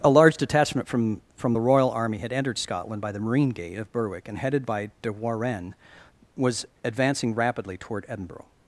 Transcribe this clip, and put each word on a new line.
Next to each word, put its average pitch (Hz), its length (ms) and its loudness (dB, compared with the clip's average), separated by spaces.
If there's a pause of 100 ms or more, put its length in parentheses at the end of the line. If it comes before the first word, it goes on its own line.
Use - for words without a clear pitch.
A 151 60 8
large 156 280 8
detachment 139 500 2
from 113 340 0 (140)
from 120 180 0
the 117 80 2
royal 131 320 4
army 113 280 -2
had 117 120 -8
entered 131 260 -4
Scotland 107 440 -6
by 104 100 -6
the 101 80 -6
marine 127 300 2
gate 90 280 -8
of 107 140 -10
Berwick; 101 380 -6
and, 107 80 -8
headed 135 280 -2
by 104 260 -4 (100)
De 113 100 -4
Warenne, 107 640 -4 (640)
was 127 280 0 (200)
advancing 123 500 0
rapidly 113 420 -2
toward 101 300 -8
Edinburgh. 98 380 -10 (220)